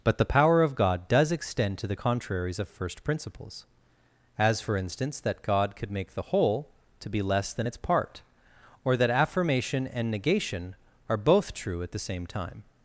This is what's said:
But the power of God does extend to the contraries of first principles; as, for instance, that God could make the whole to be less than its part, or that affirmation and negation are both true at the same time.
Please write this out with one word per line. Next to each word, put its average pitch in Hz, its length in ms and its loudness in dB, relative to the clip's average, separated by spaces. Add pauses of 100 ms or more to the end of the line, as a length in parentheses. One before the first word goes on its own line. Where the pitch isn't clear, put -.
But 110 140 4
the 113 80 4
power 165 380 6
of 147 100 0
God 92 340 2
does 151 240 4
extend 104 460 -2
to - 100 -6
the 98 80 0
contraries 95 640 -2
of 101 100 -4
first - 340 -8
principles; - 640 -8 (720)
as, 107 240 2
for 107 160 -2
instance, 95 420 -4
that - 240 -4
God 101 320 2
could 101 160 -8
make 98 240 -6
the - 60 -4
whole 143 500 0 (300)
to - 100 -10
be 104 140 0
less 98 280 0
than 117 160 -4
its 120 120 -6
part, - 440 -2 (600)
or 127 140 2
that 117 120 4
affirmation 135 760 0
and 117 240 -4
negation 101 640 -2 (320)
are 113 100 0
both 156 360 4
true 87 280 -4
at 90 120 -8
the 104 60 -6
same 90 280 -6
time. 104 380 -8 (180)